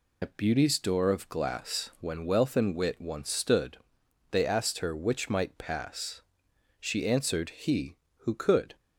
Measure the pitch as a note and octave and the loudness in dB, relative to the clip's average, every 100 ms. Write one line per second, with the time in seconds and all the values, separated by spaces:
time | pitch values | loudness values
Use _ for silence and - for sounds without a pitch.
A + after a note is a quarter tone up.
0 | _ _ - - G#2 A#2+ D3 - G2+ F#2 | _ _ -10 0 4 6 4 2 2 4
1 | F#2 G2 - E2 C2+ B1 - - - _ | 4 2 -2 -4 -2 -4 -6 -6 -6 _
2 | E2+ D#2+ E2+ G2+ C3 C3 G#2+ E2 F2+ - | -8 -6 2 2 4 2 0 0 -2 -2
3 | E2+ D#2 C#2+ - - A2 C2+ - _ _ | -8 -8 -6 -4 2 2 0 -14 _ _
4 | _ _ _ A2+ D2 G#2+ - - F2 D#2+ | _ _ _ 0 2 0 -2 -4 -4 -2
5 | F#2 - - G2 F#2 _ - D#2 - - | -2 -2 -2 -2 -2 _ -6 -6 -6 -8
6 | - - _ _ _ _ _ _ - G#2+ | -10 -10 _ _ _ _ _ _ -6 -2
7 | G2 B2+ - E2+ E2+ - - A2+ C#2 - | 0 0 0 -2 -4 -6 -2 -2 -2 -12
8 | _ _ - A2+ - F3+ - - _ | _ _ -4 0 4 4 2 -18 _